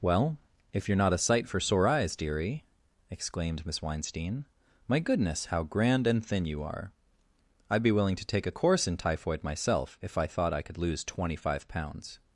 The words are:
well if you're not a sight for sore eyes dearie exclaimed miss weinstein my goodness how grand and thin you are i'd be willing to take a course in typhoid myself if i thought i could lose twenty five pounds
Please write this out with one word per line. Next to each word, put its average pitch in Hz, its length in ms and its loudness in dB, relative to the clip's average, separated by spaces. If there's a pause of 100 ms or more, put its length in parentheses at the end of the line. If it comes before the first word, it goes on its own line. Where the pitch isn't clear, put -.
well 107 380 2 (340)
if 101 160 -2
you're 101 60 4
not 95 180 6
a 87 60 2
sight - 280 2
for 95 120 -2
sore 95 280 4
eyes 127 280 2
dearie 82 480 -2 (480)
exclaimed 82 560 -4
miss - 160 -6
weinstein 82 640 -4 (420)
my 123 100 2
goodness 160 480 0
how 85 160 0
grand 117 460 2
and 117 180 2
thin 95 200 0
you 73 180 -4
are 82 280 -8 (800)
i'd 110 140 0
be 117 80 6
willing 98 240 4
to - 100 -10
take 101 220 0
a 90 40 -2
course 180 360 2
in 87 100 -2
typhoid 80 460 -2
myself 76 580 -2
if - 160 -6
i 80 80 2
thought 85 280 0
i 76 100 -2
could 85 160 -12
lose 82 240 0
twenty 82 320 -2
five 71 320 -2
pounds - 520 -8 (160)